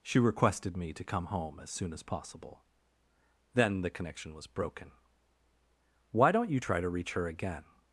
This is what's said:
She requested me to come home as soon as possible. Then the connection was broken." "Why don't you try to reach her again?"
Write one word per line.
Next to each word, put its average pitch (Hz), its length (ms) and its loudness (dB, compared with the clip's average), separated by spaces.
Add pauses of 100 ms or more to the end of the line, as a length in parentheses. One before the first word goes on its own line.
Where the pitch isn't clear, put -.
She - 180 4
requested 104 560 4
me 85 180 -4
to - 100 -10
come 90 240 -2
home 80 320 -4
as 80 100 -16
soon 87 240 -4
as 76 100 -12
possible. - 640 -10 (880)
Then 104 280 4
the 90 80 -2
connection 80 440 -8
was 78 140 -16
broken." 80 460 -6 (1200)
"Why 123 200 8
don't 226 180 0
you 139 100 2
try 90 240 0
to 90 80 0
reach 87 240 -4
her 87 140 -2
again?" 82 380 -6 (280)